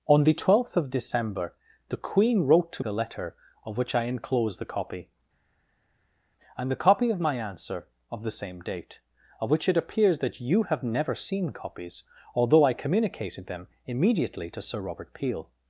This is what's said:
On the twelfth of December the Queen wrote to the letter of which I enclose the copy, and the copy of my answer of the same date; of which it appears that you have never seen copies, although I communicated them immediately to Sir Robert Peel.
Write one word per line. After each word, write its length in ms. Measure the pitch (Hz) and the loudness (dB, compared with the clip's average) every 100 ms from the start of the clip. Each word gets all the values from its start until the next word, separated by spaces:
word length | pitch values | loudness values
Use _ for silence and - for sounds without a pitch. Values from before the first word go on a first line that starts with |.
| - | 6
On 160 | 147 | 6
the 100 | 147 | 6
twelfth 440 | 151 - - - 180 | 4 4 4 4 -2
of 120 | 139 | 0
December 640 | 127 - 120 110 95 87 _ _ _ _ | -4 -2 -2 -2 -2 -6 _ _ _ _
the 80 | - | -8
Queen 500 | - - 226 226 135 | 0 2 4 2 6
wrote 240 | 165 165 | 4 4
to 100 | - | -6
the 180 | 110 104 | -4 -4
letter 400 | 113 - 87 _ _ _ | -4 -6 -8 _ _ _
of 140 | 113 107 | -8 -4
which 180 | 123 | -2
I 100 | 127 | -2
enclose 520 | 120 127 - 127 110 - | -2 -6 -2 0 0 -4
the 80 | |
copy, 460 | 113 101 92 92 - _ _ _ _ _ _ _ _ _ _ _ _ _ _ - | -8 -6 -6 -10 -12 _ _ _ _ _ _ _ _ _ _ _ _ _ _ -8
and 140 | 127 | -4
the 120 | 131 | 2
copy 280 | 180 202 240 | 4 4 2
of 100 | 190 | 0
my 160 | 165 127 | -2 -2
answer 520 | 107 95 - 92 - _ _ | -6 -6 -6 -6 -8 _ _
of 120 | 113 | -6
the 80 | 110 | -4
same 300 | 104 95 90 | -4 -6 -10
date; 380 | 98 92 - - _ _ _ _ | -8 -8 -10 -20 _ _ _ _
of 80 | 113 | 0
which 180 | 156 - | 0 2
it 80 | 170 | 0
appears 440 | - - 208 156 | 0 2 2 4
that 200 | 127 - | -2 -4
you 220 | 123 202 | 0 0
have 180 | 202 143 | 0 -2
never 320 | 120 117 151 | -2 -2 -2
seen 380 | 113 - 196 170 | -4 -4 -4 -4
copies, 520 | - - - 87 - - - - | -6 -12 -10 -6 -6 -8 -20 -6
although 300 | - 120 156 | -2 6 6
I 80 | 143 | 6
communicated 760 | 120 135 196 226 - 95 - 92 | 2 0 0 0 -4 -8 -8 -10
them 220 | 90 90 _ | -10 -10 _
immediately 640 | - 123 196 202 117 - 85 | -8 0 2 2 -2 -4 -8
to 100 | - | -6
Sir 180 | - 110 | -6 -6
Robert 320 | 95 82 87 | -6 -8 -12
Peel. 380 | - 135 92 - _ | -6 -4 -4 -8 _